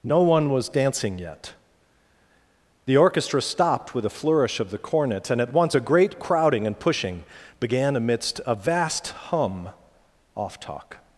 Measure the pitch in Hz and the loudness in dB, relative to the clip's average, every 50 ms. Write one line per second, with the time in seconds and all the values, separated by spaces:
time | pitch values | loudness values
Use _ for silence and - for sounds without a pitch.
0 | - 127 147 170 180 170 165 156 151 143 135 131 117 - - 143 135 139 127 - | -2 2 2 4 6 6 4 4 4 2 0 0 -2 0 0 0 2 2 0 -2
1 | - 104 92 90 90 82 78 - - - - _ _ _ _ _ _ _ _ _ | -4 -4 -4 -6 -10 -12 -14 -16 -18 -20 -20 _ _ _ _ _ _ _ _ _
2 | _ _ _ _ _ _ _ _ _ _ _ _ _ _ _ _ _ 131 135 139 | _ _ _ _ _ _ _ _ _ _ _ _ _ _ _ _ _ 4 6 6
3 | 165 185 - 165 - - - 135 - - - - 180 170 135 - - - - 127 | 6 6 4 2 -2 0 -2 -2 -2 -2 0 2 2 2 2 0 -4 -6 -6 -4
4 | 104 107 - - - 156 160 151 131 107 - - 113 92 101 104 - - - 156 | -4 -4 -6 -2 0 2 2 4 2 0 0 -4 -4 -6 -6 -10 -6 -2 0 0
5 | 147 131 104 95 - - 127 117 120 123 135 165 170 160 - 139 117 123 147 175 | 2 0 -2 -4 -2 -2 0 0 0 0 2 2 2 2 2 -2 2 4 4 4
6 | 185 208 - - - - 180 160 160 156 131 110 107 107 104 - - 175 156 - | 4 2 0 -10 -2 0 0 2 4 2 2 2 0 -2 -4 -2 -2 -2 0 0
7 | - 95 90 87 82 - - - - - - _ 123 113 123 127 135 143 143 120 | -4 -6 -8 -10 -14 -18 -20 -20 -20 -20 -6 _ -4 -2 0 0 0 0 0 0
8 | 113 117 120 113 - - - - - 147 117 104 95 165 170 175 170 - - - | 0 0 0 -2 -2 -6 -8 -6 -4 -4 -4 -2 -2 -2 0 0 -2 -2 -4 -6
9 | - - - - - - - 160 135 98 95 92 87 95 - _ _ _ _ _ | -8 -10 -14 -14 -8 -4 -2 -2 0 -2 -4 -8 -10 -12 -16 _ _ _ _ _
10 | _ _ _ _ _ _ _ 101 104 92 - - - - 73 - - _ - - | _ _ _ _ _ _ _ -8 -8 -8 -8 -14 -14 -12 -12 -12 -14 _ -20 -20
11 | _ _ _ | _ _ _